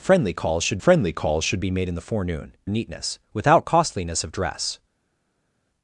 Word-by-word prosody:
Friendly 185 -1 +4
calls 80 +1 -2
should 100 +4 0
friendly 160 - +5
calls 75 +1 -1
should 105 - 0
be 95 - -3
made 95 0 -2
in 90 - -5
the 85 - -6
forenoon, 90 -6 -6
neatness, 110 +3 -4
without - - +5
costliness 95 - +1
of - - -10
dress. - - -3
95 Hz, 165 wpm, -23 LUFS, 85-115 Hz, -, friendly